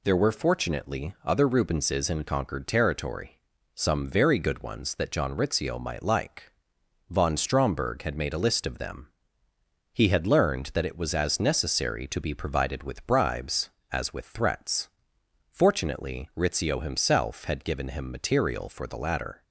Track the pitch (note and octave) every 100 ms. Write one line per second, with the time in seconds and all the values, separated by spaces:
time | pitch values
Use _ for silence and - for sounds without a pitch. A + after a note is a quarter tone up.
0 | G2+ F#2 G#2+ G#2 D#3+ F3+ - D2 - C#2
1 | D2+ - - F#2+ C#3+ B2+ G2 D#2+ - C#2
2 | C#2+ D#2+ C#2+ C#2 C2+ C#2 C2+ A2+ A2 D2
3 | C#2 G1+ - _ _ _ _ - - D2
4 | C#2 F#2+ D3 A#2+ D2 B1+ A#1 A1 - -
5 | - E2 C#2 C#2+ C#3 - B1+ B2 - A#1+
6 | - G#2+ - - - _ _ _ _ _
7 | _ F#2 E2+ D2+ - C3 B2+ C#2+ B1 A1+
8 | - D2 D2 D#2 A2+ - - A#1+ - -
9 | C#2+ _ _ _ _ _ _ _ _ -
10 | G#2 F2+ F2 D3 F2 C2 C#2 - E2 -
11 | D#2+ E2 D2 - A#2+ D#3+ - - B1 A1+
12 | C2+ - E2 C#2+ D2+ C2+ C2+ C2 C2+ -
13 | - C3 D2+ A#1+ B1+ - - _ _ C2+
14 | B1 C2 - - A2 - - - - _
15 | _ _ _ _ _ - F#3+ - D#2 C2+
16 | C2+ B1+ C2 - F2 - D#2+ C2+ D2 C2
17 | - C#3 A1+ - - C#2 - C#2 C2 C#2+
18 | B1+ B1+ - C#3 E2+ G#1+ G1+ - C2 A#1+
19 | D2+ E2 - - _